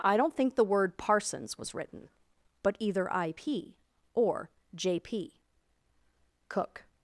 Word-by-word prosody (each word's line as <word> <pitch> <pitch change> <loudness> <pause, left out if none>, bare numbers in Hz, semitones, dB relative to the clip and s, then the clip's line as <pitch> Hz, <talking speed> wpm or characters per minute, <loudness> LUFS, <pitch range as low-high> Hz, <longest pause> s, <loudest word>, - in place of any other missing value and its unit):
I 200 +1 +6
don't 300 +6 +4
think 260 -2 +2
the 235 - +8
word 195 -3 +3
"Parsons" 210 0 +1
was - - -7
written, - - -10 0.5
but 200 0 +3
either 195 -4 0
"I. 170 -3 0
P." 300 -1 -5 0.4
or 475 0 +2 0.2
"J. 175 0 +1
P. 210 -4 -6 1.1
Cook." - - -4
205 Hz, 135 wpm, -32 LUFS, 185-240 Hz, 1.1 s, the